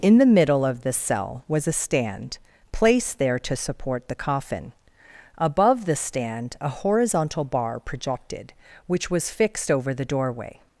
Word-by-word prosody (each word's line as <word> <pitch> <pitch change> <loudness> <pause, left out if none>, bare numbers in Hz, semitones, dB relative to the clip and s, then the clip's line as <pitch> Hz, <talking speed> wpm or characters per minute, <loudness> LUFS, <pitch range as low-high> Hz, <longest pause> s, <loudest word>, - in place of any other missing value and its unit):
In 205 +5 +9
the 270 - +8
middle 155 - +6
of 130 -2 -2
the 130 0 -2
cell 125 0 -2
was 155 0 -1
a 165 - +1
stand, 115 -8 -2 0.3
placed 230 +2 +3
there 130 -2 +2
to 130 +2 -4
support 130 -2 -5
the 125 - -6
coffin. 140 0 -4 0.7
Above 200 - +3
the 160 -3 +1
stand 120 -3 -5
a 145 +1 -3
horizontal 180 - +1
bar 120 -3 -3
projected, 130 0 -8 0.3
which 180 0 -2
was 170 -2 0
fixed 220 -1 -1
over 135 0 +1
the 135 +1 -5
doorway. 130 -6 -4
140 Hz, 155 wpm, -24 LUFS, 125-180 Hz, 0.7 s, In